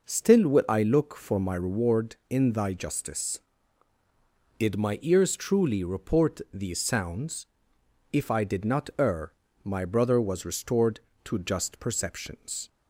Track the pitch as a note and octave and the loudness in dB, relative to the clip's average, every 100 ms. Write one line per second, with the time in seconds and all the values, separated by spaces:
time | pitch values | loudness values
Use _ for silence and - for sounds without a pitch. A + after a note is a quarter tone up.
0 | - - - A#3 F3 C#3 - A2 G#2+ C#3+ | -8 -2 8 8 8 4 4 2 4 2
1 | D3 - - G2+ F#2 F#2 F#2 G2+ A#2+ A2+ | 0 -14 -2 0 0 -2 -2 0 2 2
2 | A2+ - _ C3 C3 G#2+ G2+ F2+ D#2 - | 0 -12 _ 0 2 2 -2 -4 -6 -8
3 | - C#2+ - - _ _ _ _ _ _ | -8 -8 -8 -8 _ _ _ _ _ _
4 | _ _ _ _ _ _ A2 G2 G#2 G#2 | _ _ _ _ _ _ 0 0 -2 -2
5 | D#3 F3+ F#3 - - G3 E3 G2+ F2 F#2 | 2 4 2 -2 -2 0 2 0 -2 -6
6 | - D#3+ D#3+ - - G2 G2 F2 - A#2 | 0 2 2 -2 -14 -8 -6 -4 -2 -2
7 | F2 F2+ D#3 - - _ _ _ _ _ | -2 -6 -8 -10 -16 _ _ _ _ _
8 | _ C#3+ - A2+ G2+ G2 G#2+ C#3 - - | _ -4 0 -2 0 -2 0 -2 -4 0
9 | C3 E2 D#2 _ _ _ G#2 F#2+ F#2 A2+ | 0 0 -8 _ _ _ -6 -4 0 0
10 | B2 B2 G#2 F#2 - - - A#2+ A#2 A2 | 2 2 0 -4 -6 -8 -2 2 2 0
11 | _ _ - F#2+ F2+ F#2 - - A#2+ - | _ _ -6 -6 -2 -4 -4 -6 -6 -4
12 | F#2 - - - - - - _ | -6 -8 -14 -14 -12 -12 -12 _